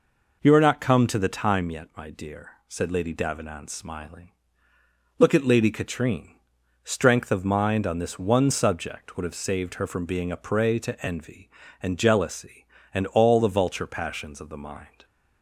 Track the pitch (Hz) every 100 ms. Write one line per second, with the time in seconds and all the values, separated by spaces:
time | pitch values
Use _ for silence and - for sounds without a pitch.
0 | _ _ _ _ 143 151 156 143 - 127
1 | 117 113 95 - 107 95 87 80 82 -
2 | 78 73 78 76 - _ _ - 87 90
3 | 82 78 82 76 78 76 73 - 82 78
4 | 76 85 90 _ _ _ _ _ _ _
5 | _ _ 160 165 131 123 110 - 98 -
6 | 123 82 - _ _ _ _ _ - -
7 | 131 120 - 101 95 101 104 107 95 85
8 | 85 - 95 120 139 - 110 87 - -
9 | - - 87 - - 92 90 - 98 95
10 | 85 90 87 85 - 104 113 113 - -
11 | 92 85 - - - _ - _ 92 87
12 | 113 107 82 - - - _ _ _ 98
13 | 95 113 113 117 113 95 90 - 82 -
14 | 78 - 78 71 76 73 73 71 - _
15 | - _ _ _